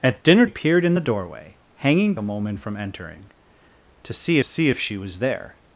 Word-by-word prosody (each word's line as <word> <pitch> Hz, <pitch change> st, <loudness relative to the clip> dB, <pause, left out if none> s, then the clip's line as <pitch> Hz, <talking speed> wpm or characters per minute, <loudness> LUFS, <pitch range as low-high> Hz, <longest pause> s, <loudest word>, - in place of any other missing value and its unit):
At 130 Hz, -5 st, +1 dB
dinner 190 Hz, +10 st, +8 dB
appeared 175 Hz, -6 st, +1 dB
in 175 Hz, 0 st, +3 dB
the 180 Hz, -, +2 dB
doorway, 100 Hz, -, -6 dB, 0.2 s
hanging 190 Hz, +9 st, +2 dB
a -, -, -7 dB
moment 105 Hz, -1 st, -6 dB
from 105 Hz, -1 st, -9 dB
entering, 100 Hz, -2 st, -12 dB, 0.7 s
to -, -, -11 dB
see 165 Hz, -3 st, +2 dB
see 155 Hz, +2 st, 0 dB
if 125 Hz, -, 0 dB
she 105 Hz, -, -3 dB
was 95 Hz, -2 st, -10 dB
there. -, -, -4 dB
125 Hz, 190 wpm, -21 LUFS, 105-170 Hz, 0.7 s, dinner